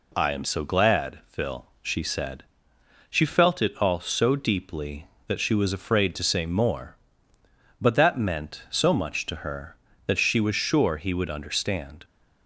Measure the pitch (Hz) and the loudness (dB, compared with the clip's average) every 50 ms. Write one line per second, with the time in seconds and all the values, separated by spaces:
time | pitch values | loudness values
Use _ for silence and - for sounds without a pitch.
0 | _ _ - 92 80 73 71 69 67 - - 82 76 71 95 92 101 113 104 82 | _ _ -2 0 0 0 0 -2 -6 -4 -4 -4 -4 0 2 4 6 6 4 2
1 | 71 65 62 - - _ _ - 76 69 65 60 - _ _ _ _ - - - | 0 -4 -10 -14 -20 _ _ -6 -4 -4 -4 -8 -12 _ _ _ _ -4 -4 -4
2 | 78 - - - 71 67 67 - - _ _ _ _ _ _ _ _ _ _ _ | -4 -4 -4 -4 -4 -6 -8 -12 -16 _ _ _ _ _ _ _ _ _ _ _
3 | _ _ - - 160 147 - - 175 175 175 - 113 98 - - 104 95 90 85 | _ _ 0 0 0 2 4 4 4 4 4 2 -2 -2 0 0 2 2 2 0
4 | - - - - 113 120 139 139 - 120 104 90 - - - 78 73 73 73 73 | -4 -6 -2 0 2 2 2 0 0 0 -2 -2 -4 -6 -8 -6 -6 -6 -8 -12
5 | 76 - _ _ _ - 101 - - - 110 104 101 95 95 95 - - 113 104 | -14 -18 _ _ _ -4 -4 -2 0 0 2 2 2 2 0 -4 -2 2 2 2
6 | 101 92 82 - 90 - - 92 82 82 87 98 117 117 80 65 62 - - _ | 2 2 0 -2 -4 -2 0 -2 -2 0 0 2 2 2 0 -2 -8 -14 -18 _
7 | _ _ _ _ _ _ _ _ _ _ _ _ _ _ _ _ 107 120 117 143 | _ _ _ _ _ _ _ _ _ _ _ _ _ _ _ _ 2 2 4 6
8 | 151 175 - 131 110 95 85 76 76 76 - - - - - - - 170 180 117 | 4 4 4 2 0 0 0 -2 -6 -8 -12 -18 -14 -8 -2 0 2 2 2 2
9 | 80 71 - - - - 82 78 - 76 71 69 69 76 - _ _ _ _ _ | 0 -2 -4 -6 -6 -6 -8 -8 -8 -8 -8 -8 -10 -14 -18 _ _ _ _ _
10 | _ - 101 - - - - 117 104 107 104 - - - - 151 123 90 78 76 | _ -2 0 2 2 2 2 2 0 0 0 -2 -2 2 2 4 4 2 0 -2
11 | 82 95 90 87 92 80 76 73 71 78 - - - - 98 85 71 69 73 80 | -2 -2 -2 -2 -2 -4 -4 -8 -8 -6 -6 -4 -2 -2 -4 -4 -6 -10 -16 -20
12 | - _ _ _ _ _ _ _ _ | -20 _ _ _ _ _ _ _ _